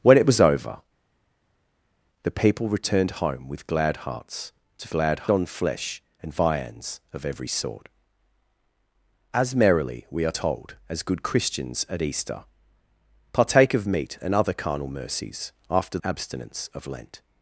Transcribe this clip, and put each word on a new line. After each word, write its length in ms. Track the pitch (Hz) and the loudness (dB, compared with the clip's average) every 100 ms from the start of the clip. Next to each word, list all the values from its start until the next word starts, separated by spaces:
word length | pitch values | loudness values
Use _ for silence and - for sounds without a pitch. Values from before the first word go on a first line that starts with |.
When 140 | 120 135 | 10 8
it 80 | |
was 160 | 156 110 | 8 6
over, 400 | 82 71 58 - _ _ _ _ _ _ _ _ _ _ _ _ _ _ | 6 4 -4 -14 _ _ _ _ _ _ _ _ _ _ _ _ _ _
the 80 | - | -6
people 380 | - 110 - 113 | 2 2 2 -2
returned 540 | 101 - 101 92 - | -2 0 0 0 -2
home 240 | 80 65 65 | -4 -4 -10
with 200 | 73 - | -12 -4
glad 420 | 80 78 76 67 | 0 0 -2 -8
hearts 440 | 60 - - - _ _ _ | -10 -12 -14 -16 _ _ _
to 100 | - | -6
glad 420 | 80 78 76 - | -2 0 0 0
on 160 | 101 90 | 0 0
flesh 560 | - - - - - _ _ | -2 -4 -2 -8 -12 _ _
and 120 | 80 | -8
viands 680 | 76 82 76 60 57 - - _ | 0 2 2 -4 -12 -14 -14 _
of 140 | 71 71 | -8 -6
every 220 | 65 65 | -6 -6
sort 400 | - 64 52 - _ _ _ _ _ _ _ _ _ _ _ _ _ _ 120 | -6 -6 -10 -18 _ _ _ _ _ _ _ _ _ _ _ _ _ _ -2
as 200 | 127 127 | 0 4
merrily, 500 | 104 85 67 60 - | 6 6 2 -8 -8
we 120 | 76 | -2
are 140 | 80 | -2
told, 400 | - 82 60 - - _ | 0 -4 -4 -10 -20 _
as 140 | 82 | -8
good 200 | - 90 | -4 -4
Christians 600 | - 123 - - 64 62 - | 0 0 0 -6 -8 -8 -6
at 140 | 87 | -4
Easter 420 | 76 - - 50 - _ _ _ _ _ _ _ _ | -4 -4 -8 -10 -12 _ _ _ _ _ _ _ _
partake 420 | - 120 135 135 | 0 6 6 6
of 140 | 123 101 | 2 0
meat 300 | 87 65 - | -2 -4 -8
and 140 | 92 | 0
other 160 | 101 98 | 0 0
carnal 380 | 90 80 73 69 | -2 -4 -4 -6
mercies 640 | 69 65 - 53 - - _ _ | -8 -8 -8 -8 -12 -14 _ _
after 280 | 92 - 90 | 0 0 -6
abstinence 680 | 92 - - 65 55 - - | -6 -6 -8 -10 -10 -12 -12
of 120 | 73 69 | -12 -10
Lent. 360 | 64 57 - _ _ | -12 -12 -20 _ _